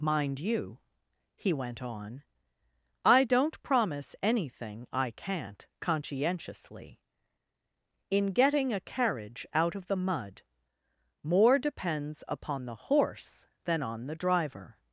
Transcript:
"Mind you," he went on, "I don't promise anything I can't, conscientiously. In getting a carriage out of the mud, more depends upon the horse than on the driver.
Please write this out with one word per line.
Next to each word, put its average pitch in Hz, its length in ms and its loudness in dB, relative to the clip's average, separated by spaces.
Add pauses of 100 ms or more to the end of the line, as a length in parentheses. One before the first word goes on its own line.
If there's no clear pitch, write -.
"Mind 147 360 0
you," 151 400 -4 (560)
he 190 180 0
went 123 280 -4
on, 117 420 -8 (800)
"I 247 180 10
don't 262 380 2
promise 180 600 0
anything 123 720 -2
I 127 180 0
can't, 131 560 -8 (140)
conscientiously. 143 1200 -4 (1080)
In 196 220 2
getting 269 420 2
a 190 80 -2
carriage 123 720 -4
out 165 220 2
of 190 120 -8
the 196 100 0
mud, 160 460 -2 (800)
more 208 360 6
depends 156 680 -4
upon 139 380 -6
the 120 100 -6
horse - 720 -2 (180)
than 160 180 0
on 113 240 -6
the 151 80 -6
driver. 160 640 -2 (140)